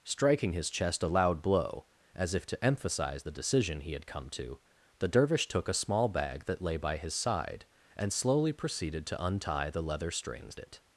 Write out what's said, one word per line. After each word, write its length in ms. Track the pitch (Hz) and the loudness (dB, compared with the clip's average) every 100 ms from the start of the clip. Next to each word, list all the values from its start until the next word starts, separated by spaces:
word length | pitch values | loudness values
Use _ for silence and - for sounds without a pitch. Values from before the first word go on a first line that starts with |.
Striking 500 | - - 139 147 101 | -8 2 4 6 4
his 160 | 85 78 | 0 -2
chest 340 | - 87 - | 0 0 0
a 40 | 85 | 2
loud 340 | 92 90 82 | 6 4 4
blow, 440 | 92 95 71 - - _ _ | 4 4 2 -6 -14 _ _
as 180 | - 90 | -4 -2
if 120 | 92 - | -2 -2
to 180 | - | 0
emphasize 580 | 127 139 87 - 69 71 | 0 2 -2 -2 -2 -4
the 100 | - | -8
decision 500 | 73 - 135 92 76 | -6 2 2 2 -4
he 120 | 76 | -6
had 140 | 71 - | -8 -8
come 220 | 73 67 | -10 -10
to, 300 | - 64 67 _ _ _ _ | -10 -10 -12 _ _ _ _
the 80 | 92 | 4
Dervish 400 | 120 143 160 - | 6 6 2 0
took 180 | 92 90 | -2 0
a 40 | |
small 360 | 92 - 101 117 | -2 0 2 2
bag 360 | 82 71 67 | 0 -2 -4
that 180 | - 92 | -4 -2
lay 140 | 87 80 | -2 -2
by 200 | 76 76 | -2 -4
his 180 | 78 | -4
side, 500 | - 120 98 - - - _ _ - | -2 -2 -2 -4 -10 -16 _ _ -4
and 160 | 101 | -2
slowly 400 | - 123 143 156 | 0 2 4 2
proceeded 520 | 147 - - 80 80 78 | 0 -4 -2 -4 -4 -6
to 180 | - | -2
untie 460 | 90 98 - 73 73 | 0 0 0 -2 0
the 120 | 82 | -2
leather 280 | 78 76 85 | -2 -2 -2
strings 440 | - - 58 - - | -4 -8 -10 -12 -14
it. 220 | - - _ | -14 -18 _